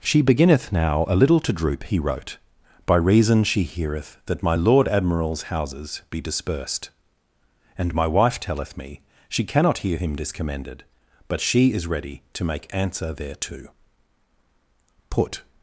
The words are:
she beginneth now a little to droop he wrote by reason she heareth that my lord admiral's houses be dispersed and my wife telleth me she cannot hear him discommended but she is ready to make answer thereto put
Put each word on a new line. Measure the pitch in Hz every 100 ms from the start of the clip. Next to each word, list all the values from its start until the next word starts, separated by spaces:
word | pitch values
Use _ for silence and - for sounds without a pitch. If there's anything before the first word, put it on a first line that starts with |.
she | - 151
beginneth | 131 127 175 139 -
now | 92 82 76 85
a |
little | 95 143 165
to | -
droop | 85 80 71
he | - 95
wrote | 71 65 - - _ _ _ _ -
by |
reason | 87 85 110 110 113
she | 104 104
heareth | 80 - 78 76 - -
that | - 87
my | 87
lord | 85 90 135 113
admiral's | 101 90 85 80 80 -
houses | 82 73 69 76 - _
be | 80
dispersed | 78 - - 76 67 - - _ _ _ _ _ _ _ _ -
and | 90
my | 80 80
wife | 85 120 -
telleth | - 73 71 -
me | 67 69 _ _ _
she | -
cannot | 107 139 170 -
hear | 98 80
him | 85 69
discommended | 71 - 76 69 65 65 _ _ _ _ _
but | 85
she | - 120 131
is | 104 82
ready | 80 71 69 _
to | - 85
make | 73 -
answer | 98 95 - 80
thereto | 78 73 71 - 67 60 _ _ _ _ _ _ _ _ _ _ _ _ _ _
put | - 98 - _ _